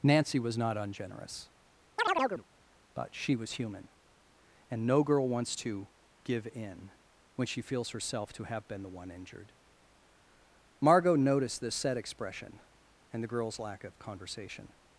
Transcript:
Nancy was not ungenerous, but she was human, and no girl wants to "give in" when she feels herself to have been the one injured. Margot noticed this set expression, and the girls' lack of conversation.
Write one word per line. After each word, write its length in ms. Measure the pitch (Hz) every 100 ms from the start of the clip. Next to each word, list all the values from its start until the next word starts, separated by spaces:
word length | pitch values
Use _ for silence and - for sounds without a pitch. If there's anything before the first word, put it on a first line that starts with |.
Nancy 360 | 143 151 147 135
was 180 | 117 117
not 200 | 113 107
ungenerous, 720 | 101 101 95 - - - - _ _ _ _ - 453 359 262 185 - _ _ _ _
but 220 | - -
she 200 | - -
was 180 | 123 113
human, 380 | - 113 95 95 _ _ _ _ _ _ - _
and 160 | 113 117
no 160 | 135
girl 260 | 147 143 131
wants 260 | 120 120 -
to 300 | 117 101 104 _ _ _
"give 240 | - 120 110
in" 440 | 120 107 90 95 - _ _ _
when 120 | - 123
she 140 | -
feels 300 | - 131 117
herself 420 | 113 - 117 104
to 120 | -
have 220 | 104 113 -
been 160 | 101
the 60 | 95
one 220 | 92 90
injured. 420 | 87 90 - 104 - _ _ _ _ _ _ _ _ _ _ _ _
Margot 340 | 147 180 175
noticed 460 | 160 135 139 123 -
this 140 | 120
set 240 | - 139 120
expression, 640 | - - 101 - - 107 - _ _ _ _
and 120 | 113
the 40 | 113
girls' 320 | 120 113 107
lack 240 | 107 95
of 160 | 98 -
conversation. 720 | - 95 92 - 95 - - - _